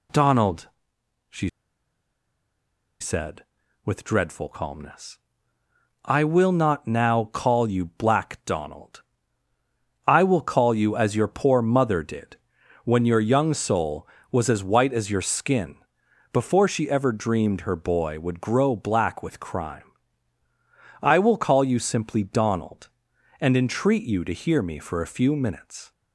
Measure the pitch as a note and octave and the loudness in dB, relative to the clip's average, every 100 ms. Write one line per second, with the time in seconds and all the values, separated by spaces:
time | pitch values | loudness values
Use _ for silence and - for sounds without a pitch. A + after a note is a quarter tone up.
0 | _ D3+ C#3+ B2+ G#2 E2+ - _ _ _ | _ 2 4 4 2 0 -14 _ _ _
1 | _ _ _ - F#2 _ _ _ _ _ | _ _ _ -8 -8 _ _ _ _ _
2 | _ _ _ _ _ _ _ _ _ _ | _ _ _ _ _ _ _ _ _ _
3 | - F2 D#2+ - _ _ _ _ - G#2 | -6 -6 -6 -12 _ _ _ _ -6 -6
4 | - A2 E2+ - D2+ - D#2 D2+ C#2+ - | 0 0 0 -6 -12 -8 -10 -10 -16 -18
5 | - - _ _ _ _ _ _ _ _ | -20 -20 _ _ _ _ _ _ _ _
6 | - C#3+ D#3 E3+ F#3 F3+ D#3 D3 - A#2 | -2 0 2 4 4 4 2 0 -2 0
7 | A#2 A2+ G#2+ - B2 A#2+ A2+ F#2+ E2+ _ | 2 2 -2 -2 0 2 0 -2 -4 _
8 | A2 G#2+ - - - D#2+ D2 D2+ - - | 0 0 -2 -14 -6 -6 -6 -16 -20 -20
9 | _ _ _ _ _ _ _ _ _ _ | _ _ _ _ _ _ _ _ _ _
10 | - D3+ F#3+ F3+ - - A#2+ A2+ G#2 A2 | 2 4 4 2 2 2 2 2 0 2
11 | G#2+ G#2+ G#2 - C#3 B2+ A2+ B2 B2 F2+ | 0 0 -2 0 2 2 4 2 2 0
12 | D2+ C#2+ - - _ _ _ - - A#2+ | -2 -12 -16 -20 _ _ _ -12 0 2
13 | A#2 A2+ A2 C3+ D#3+ C#3+ - F#2 D#2 D2+ | 4 2 4 2 2 -2 -2 -2 -2 -8
14 | - - _ B2 A#2 A2 F#2+ A2+ C3+ A#2 | -12 -20 _ 0 2 0 2 2 2 -2
15 | G2+ G2+ - - - C3 D#2+ - _ _ | -2 -4 -2 -6 -2 -2 -4 -14 _ _
16 | _ _ _ B2 - F#3 G3+ - D3+ C#3 | _ _ _ -4 0 2 2 0 -2 0
17 | C3+ G#2+ A2+ A2+ G#2+ F#2+ - F2 F2+ F2 | 0 -2 -2 0 0 0 -4 -6 -2 -2
18 | D#2+ D#2 E2+ F2 - A#2+ C#3 G#2+ G#2 A2 | -2 -6 -8 -8 -2 0 0 -2 -2 0
19 | G2+ - E2 - - F#2+ D#2 D2 - _ | 0 -4 -14 -14 -8 -8 -8 -12 -20 _
20 | _ _ _ _ _ _ _ _ - - | _ _ _ _ _ _ _ _ -20 -4
21 | C#3+ E3 G#3+ G#3+ - C3+ C3+ B2 - A#2+ | 2 4 4 0 2 2 2 -2 -2 -4
22 | A2 A2 F#2+ A#2+ A2 F2+ - - - _ | -2 -4 -2 0 0 -2 -6 -18 -20 _
23 | _ _ _ _ C#3+ B2+ B2 - G3 A3 | _ _ _ _ 0 2 0 0 0 0
24 | G#3+ F#2+ E2 E2+ E3 D#3 F2+ D2 - E2+ | 0 -4 -4 -6 0 0 -2 -8 -6 -6
25 | E2 - B2+ D3 B2 - - - - _ | -6 0 0 0 -4 -6 -16 -20 -20 _
26 | _ | _